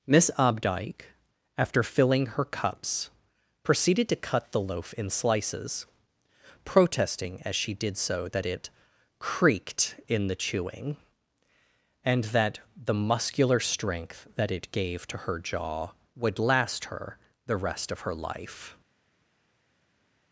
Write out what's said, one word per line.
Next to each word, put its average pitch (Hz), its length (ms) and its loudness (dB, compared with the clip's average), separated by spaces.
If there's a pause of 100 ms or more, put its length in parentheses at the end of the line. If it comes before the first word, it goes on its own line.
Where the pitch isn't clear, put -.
Miss 151 300 6
Opdyke, 110 680 0 (520)
after 131 260 2
filling 131 420 4
her 127 200 -4
cups, - 640 -4 (520)
proceeded 180 460 4
to 160 60 2
cut - 360 -2
the 117 80 0
loaf 92 340 -4
in 101 160 -4
slices, - 760 -2 (800)
protesting 95 800 2
as 98 100 -2
she - 180 -2
did 98 240 -4
so 90 320 -2
that 92 160 -2
it 87 260 -6 (480)
"creaked - 880 2
in 101 220 2
the 95 80 0
chewing," 117 600 -4 (1080)
and 123 200 4
that 110 360 2 (160)
"The 110 160 -2
muscular 120 680 2
strength - 760 -4
that 104 160 0
it 90 200 -4
gave 90 380 -2
to - 100 -10
her 87 200 -4
jaw 82 520 -4 (240)
Would 113 240 -2
last 123 460 2
her - 340 -10 (280)
the 113 100 0
rest 90 340 -4
of 87 100 -6
her 90 140 -4
life." - 640 -10 (1600)